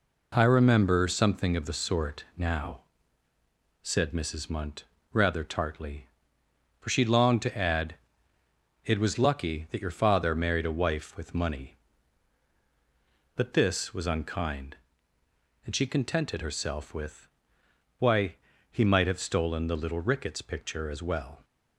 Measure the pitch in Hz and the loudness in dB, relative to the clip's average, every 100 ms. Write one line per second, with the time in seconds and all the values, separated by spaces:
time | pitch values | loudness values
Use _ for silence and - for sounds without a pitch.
0 | _ _ _ 120 120 127 123 113 95 90 | _ _ _ 4 6 8 8 6 6 4
1 | 90 - 107 92 90 85 80 80 - 87 | 2 2 2 2 0 -2 -4 -6 -2 -2
2 | 73 - - - 87 85 82 - _ _ | -2 -8 -16 -6 -2 -2 -6 -12 _ _
3 | _ _ _ _ _ _ _ _ - - | _ _ _ _ _ _ _ _ -2 0
4 | 82 82 78 80 - 80 76 - - _ | 0 -2 -6 -8 -6 -6 -6 -10 -20 _
5 | _ 110 98 85 78 - 78 - 76 73 | _ 2 4 2 -4 -4 -4 -6 -12 -12
6 | - _ _ _ _ _ _ _ - - | -16 _ _ _ _ _ _ _ -4 0
7 | 113 117 123 117 123 110 90 80 82 - | 4 4 6 4 0 -2 0 0 -2 -10
8 | _ _ _ _ _ _ _ _ - 104 | _ _ _ _ _ _ _ _ -2 0
9 | 107 - 120 139 85 80 80 104 92 - | 0 2 0 0 -4 -6 -8 -8 -8 0
10 | 110 98 85 80 82 82 80 80 85 78 | 4 4 2 0 0 0 -2 0 0 -2
11 | - - 82 85 85 69 65 _ _ _ | -8 -14 -6 -2 -2 -4 -12 _ _ _
12 | _ _ _ _ _ _ _ _ _ _ | _ _ _ _ _ _ _ _ _ _
13 | _ _ _ - 120 - 101 90 - - | _ _ _ -4 0 2 2 0 -6 -4
14 | 85 80 76 - 80 71 67 - _ _ | -2 -2 -4 -6 -4 -6 -10 -18 _ _
15 | _ _ _ _ _ _ - - 131 147 | _ _ _ _ _ _ -8 -4 -2 -2
16 | 120 165 151 - 76 - 82 73 69 82 | -2 -2 -4 -6 -6 -6 -6 -6 -8 -10
17 | 76 - _ _ _ _ _ _ _ _ | -10 -12 _ _ _ _ _ _ _ _
18 | 123 110 98 - _ _ _ - 104 95 | 2 2 0 -6 _ _ _ 2 4 6
19 | 90 92 - 92 82 82 82 82 80 85 | 4 0 -2 0 0 -2 -2 -2 -2 -4
20 | 92 135 78 - - 82 - 80 78 73 | -2 -4 -6 -10 -10 -10 -8 -8 -8 -6
21 | 85 80 71 78 _ _ _ | -4 -4 -6 -18 _ _ _